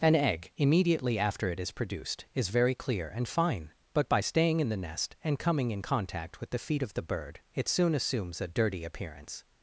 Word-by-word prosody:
An 160 0 +8
egg, 95 - +2
immediately 150 - +4
after 100 -2 +1
it 85 - -6
is 90 - -3
produced, - - -5
is 125 -8 0
very 120 +4 +4
clear 110 -9 -3
and 120 +8 -3
fine; 115 - 0 0.2
but - - +2
by - - +5
staying 165 0 +3
in 150 -7 +2
the 110 - 0
nest, 85 -4 -3
and 150 -3 +1
coming 145 -6 +1
in 100 -3 -4
contact 95 -8 -3
with - - -9
the 125 - 0
feet 145 +4 -2
of 110 -8 -3
the - - -2
bird, 80 - -6
it - - -2
soon 175 -2 +4
assumes 110 - -1
a - - -3
dirty 95 -2 0
appearance. 75 -3 -9
115 Hz, 210 wpm, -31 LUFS, 90-145 Hz, 0.2 s, An